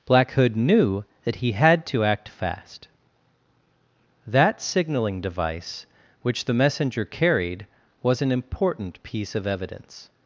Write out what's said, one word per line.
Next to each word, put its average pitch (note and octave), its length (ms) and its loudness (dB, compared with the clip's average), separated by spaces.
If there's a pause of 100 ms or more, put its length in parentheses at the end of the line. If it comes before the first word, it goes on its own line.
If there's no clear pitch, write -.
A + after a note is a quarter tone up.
Black B2+ 280 4
Hood B2 240 2
knew A2+ 460 2 (220)
that A#2 120 -4
he A#2+ 160 -2
had D#3+ 340 4
to A2 180 0
act G#2 240 0
fast. - 600 -8 (1400)
That C#3 340 4
signaling B2 600 -2
device E2+ 680 -6 (360)
which B2 220 -2
the B2+ 80 -2
messenger B2+ 520 0
carried G2+ 640 -2 (360)
was B2+ 180 2
an C3+ 100 0
important B2+ 720 -4
piece - 320 -8
of G2+ 120 -2
evidence. - 640 -8 (160)